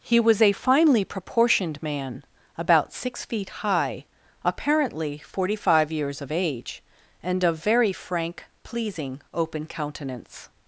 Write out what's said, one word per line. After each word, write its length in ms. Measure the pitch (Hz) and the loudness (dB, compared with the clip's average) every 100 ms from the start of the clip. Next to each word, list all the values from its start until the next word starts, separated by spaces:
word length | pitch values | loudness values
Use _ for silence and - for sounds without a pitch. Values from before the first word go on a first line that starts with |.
He 180 | - 233 | 2 4
was 220 | 226 208 | 4 4
a 100 | 214 | 4
finely 540 | 196 - 269 320 240 | 2 2 4 6 4
proportioned 760 | 190 190 - - 233 - 170 143 | 2 -6 -4 2 2 2 -2 -4
man, 400 | 156 147 135 131 - _ _ - | -4 -4 -6 -8 -14 _ _ -6
about 360 | 165 165 - | 4 4 4
six 320 | - 247 - | -8 -8 -8
feet 240 | - 220 196 | -6 -6 -6
high, 560 | - 208 180 139 110 - _ _ _ | -6 0 0 0 -4 -12 _ _ _
apparently 760 | - - - 311 285 151 156 147 - | -4 -2 0 2 0 -2 -6 -6 -8
forty 280 | - 185 | -4 -2
five 360 | 208 190 160 151 | 0 4 4 4
years 300 | 156 143 143 | 0 -4 -4
of 100 | 135 | -4
age, 500 | 160 180 123 - - _ _ _ _ | -2 -2 -4 -8 -14 _ _ _ _
and 220 | 180 185 | -4 0
of 140 | 175 160 | 0 0
very 300 | 208 233 226 | 2 2 2
frank, 520 | 185 - 175 165 - - _ | -2 -4 -4 -4 -8 -20 _
pleasing, 580 | - 233 220 175 135 131 _ | -8 -4 -4 -4 -6 -8 _
open 320 | 170 160 156 | -4 -2 -4
countenance. 840 | 156 - 151 - 139 127 - - - _ | -6 -6 -6 -4 -6 -8 -10 -20 -20 _